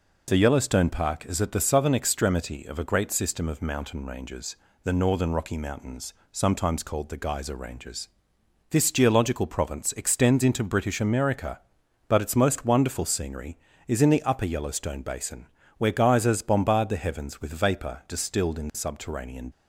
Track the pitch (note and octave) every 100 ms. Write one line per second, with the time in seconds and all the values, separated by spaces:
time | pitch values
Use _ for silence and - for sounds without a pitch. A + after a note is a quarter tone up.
0 | _ _ - F#2+ A2 C#3+ - G2+ F2 -
1 | D#2 D#2 - F#2 G2+ G2+ - C#3 D3 B2+
2 | - - G#2 F2+ - C#2+ C2+ D2 E2 G2
3 | G#2+ - F#2 - D#2+ D2 D#2+ D2 C#2+ D2+
4 | C2 B1+ B1+ B1+ - - _ _ F#2 F2+
5 | F#2 F#2+ F2 E2 - E2 D2 C#2 C2 B1
6 | - _ _ - G2 F#2+ F2+ E2 - D#2
7 | D2+ D2 D2+ C#2+ C#2+ C2 B1 B1 B1+ -
8 | - _ _ _ _ _ _ D#3 - -
9 | A#2+ A2 A#2+ B2 F#2 - D2+ D2 - -
10 | - - B2 C3 B2+ A#2+ G#2 G2+ G#2 -
11 | G#2+ A#2+ C#3 B2+ C#2+ B1+ _ _ _ _
12 | _ G#2+ G2+ B2 C3+ - A#2 A#2+ C3 -
13 | D#2 - C#2 C2+ C#2 - _ _ - A2+
14 | D3 D3+ - - F#2 D#2+ D2 - E2+ C#2
15 | B1+ C2 - B1+ - _ _ _ A2 -
16 | A#2 B2 A#2 G#2+ - G#2 G2 A2 G#2 G2+
17 | F2+ D#2 C#2 - D2+ D#2 G2+ F#2 D2 B1
18 | - E2+ - G#2 E2+ D#2+ D2+ - E2+ D2
19 | - C#2+ B1+ B1+ B1+ _